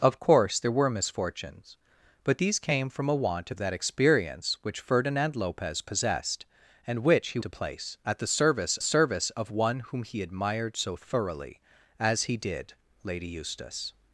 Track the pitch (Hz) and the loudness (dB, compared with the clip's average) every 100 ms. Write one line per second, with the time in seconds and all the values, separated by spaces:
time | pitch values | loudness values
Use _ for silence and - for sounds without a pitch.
0 | 131 - - 147 98 - 120 120 139 107 | 4 4 6 6 6 0 0 2 2 0
1 | - - 87 - 73 - - - _ _ | -4 -4 -4 -4 -14 -14 -20 -20 _ _
2 | _ _ - 131 190 - - 139 131 - | _ _ -2 0 2 0 0 -2 -2 -4
3 | 139 147 110 87 - 101 98 92 - - | -2 0 0 -2 -6 -4 -4 -2 -6 4
4 | 139 143 80 67 - - 107 - - 127 | 6 6 2 -6 -6 -4 -6 -8 0 0
5 | 135 139 156 127 90 - 87 78 - 104 | 2 0 -2 -2 -4 -4 -6 -6 -4 -2
6 | 117 82 - - - _ _ _ - 120 | 0 0 -2 -8 -10 _ _ _ -6 0
7 | 127 147 - 123 107 - 80 - - - | 4 4 4 -6 -6 -6 -8 -6 -12 -6
8 | - 107 117 - 151 127 87 - - 151 | -4 -2 -2 4 4 4 0 -2 2 4
9 | 151 90 - - 107 107 110 127 117 127 | 4 2 -2 -4 -4 2 2 0 -4 -6
10 | 113 107 90 92 101 110 113 - 107 87 | -4 -6 -4 -2 -2 -2 -4 -4 -6 -6
11 | - 127 95 76 65 - _ _ _ _ | -2 -2 0 -4 -10 -14 _ _ _ _
12 | 110 113 - 117 104 78 - - _ _ | 2 2 0 -2 -2 -4 -8 -18 _ _
13 | 98 87 85 85 73 - 62 - - _ | -6 -6 -6 -8 -8 -10 -10 -10 -10 _
14 | _ | _